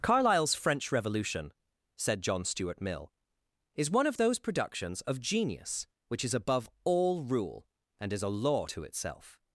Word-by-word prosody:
"Carlyle's 230 Hz, -, +6 dB
'French 145 Hz, -5 st, +1 dB
Revolution,'" 105 Hz, -, -1 dB, 0.4 s
said 105 Hz, -3 st, 0 dB
John 90 Hz, 0 st, 0 dB
Stuart 90 Hz, 0 st, -2 dB
Mill, 95 Hz, -6 st, -6 dB, 0.6 s
"is 150 Hz, +1 st, 0 dB
one 260 Hz, +7 st, +5 dB
of 295 Hz, -, -1 dB
those 235 Hz, +1 st, +4 dB
productions 90 Hz, -, -3 dB
of 135 Hz, -1 st, -3 dB
genius 210 Hz, -, -1 dB, 0.2 s
which 120 Hz, +2 st, -2 dB
is 130 Hz, -, 0 dB
above 125 Hz, 0 st, 0 dB
all 180 Hz, -1 st, +3 dB
rule, 125 Hz, -6 st, -3 dB, 0.3 s
and 105 Hz, -1 st, -5 dB
is 105 Hz, 0 st, -2 dB
a 100 Hz, -, -1 dB
law 115 Hz, +9 st, +1 dB
to -, -, -7 dB
itself." -, -, -7 dB
130 Hz, 155 wpm, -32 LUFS, -, 0.6 s, Carlyle's